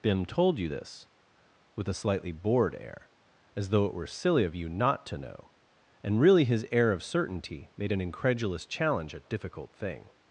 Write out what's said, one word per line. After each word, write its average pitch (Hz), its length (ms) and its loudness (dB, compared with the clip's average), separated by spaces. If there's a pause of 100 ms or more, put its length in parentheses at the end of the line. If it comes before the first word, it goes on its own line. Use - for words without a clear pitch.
Bim 95 240 2
told 175 320 2
you 87 120 -2
this - 400 -8 (680)
with 101 140 -4
a 95 60 -2
slightly 92 380 0
bored 101 420 2
air, - 360 -14 (460)
as 98 140 -4
though 101 160 6
it 87 80 -4
were 85 120 -6
silly 160 380 2
of 82 100 -2
you 85 140 -6
not 117 380 0
to - 120 -8
know, - 340 -14 (520)
and 107 180 2
really 175 240 8
his 113 260 2
air 117 220 4
of 85 100 -2
certainty 87 760 -6
made 101 140 -2
an 98 100 0
incredulous 98 680 -2
challenge 95 480 -4
a 73 60 -12
difficult - 520 -8
thing. 65 360 -10 (220)